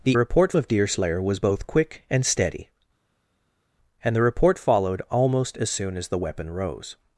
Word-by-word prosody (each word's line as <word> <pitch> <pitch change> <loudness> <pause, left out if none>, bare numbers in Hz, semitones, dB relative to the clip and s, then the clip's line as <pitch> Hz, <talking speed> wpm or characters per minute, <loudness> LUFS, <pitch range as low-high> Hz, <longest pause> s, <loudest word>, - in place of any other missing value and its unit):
The 130 -2 +3
report 165 +11 +3
of 160 -6 +1
Deerslayer 95 -5 0
was 100 0 -2
both 100 -1 -1
quick 155 0 -1
and 130 -1 +2
steady, - - 0 1.3
and 115 -1 0
the - - +3
report 155 +10 +3
followed 95 -2 +1
almost 130 +1 +1
as 110 -3 -2
soon 95 -4 -3
as 90 0 -7
the 95 - -2
weapon 85 -2 -7
rose. 90 -1 -7
110 Hz, 165 wpm, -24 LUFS, 95-130 Hz, 1.3 s, The